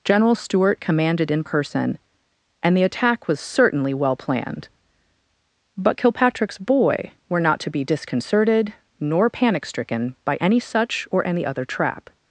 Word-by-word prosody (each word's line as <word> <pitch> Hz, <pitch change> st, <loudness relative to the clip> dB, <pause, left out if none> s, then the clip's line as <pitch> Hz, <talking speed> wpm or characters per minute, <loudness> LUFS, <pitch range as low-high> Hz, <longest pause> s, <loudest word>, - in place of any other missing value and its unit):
General 220 Hz, +4 st, +5 dB
Stuart 195 Hz, -2 st, +1 dB
commanded 160 Hz, -1 st, +1 dB
in 150 Hz, +1 st, 0 dB
person, 145 Hz, -, -2 dB, 0.7 s
and 170 Hz, +2 st, +4 dB
the 185 Hz, -, +4 dB
attack 240 Hz, +5 st, +1 dB
was 160 Hz, -4 st, 0 dB
certainly 145 Hz, -, +2 dB
well 135 Hz, -1 st, 0 dB
planned. -, -, -5 dB, 1.1 s
But 200 Hz, +3 st, +1 dB
Kilpatrick's 245 Hz, -3 st, +1 dB
boy 245 Hz, +6 st, +1 dB, 0.2 s
were 175 Hz, -1 st, +1 dB
not 160 Hz, -2 st, +2 dB
to -, -, -5 dB
be 145 Hz, -2 st, -3 dB
disconcerted 210 Hz, -, 0 dB, 0.3 s
nor 165 Hz, +10 st, +2 dB
panic 235 Hz, -5 st, 0 dB
stricken 120 Hz, +1 st, -5 dB
by 145 Hz, -, -1 dB
any 205 Hz, +8 st, +4 dB
such 230 Hz, -1 st, -2 dB
or 185 Hz, -1 st, +1 dB
any 175 Hz, -2 st, -1 dB
other 135 Hz, -2 st, -4 dB
trap. -, -, -4 dB
175 Hz, 145 wpm, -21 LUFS, 145-220 Hz, 1.1 s, General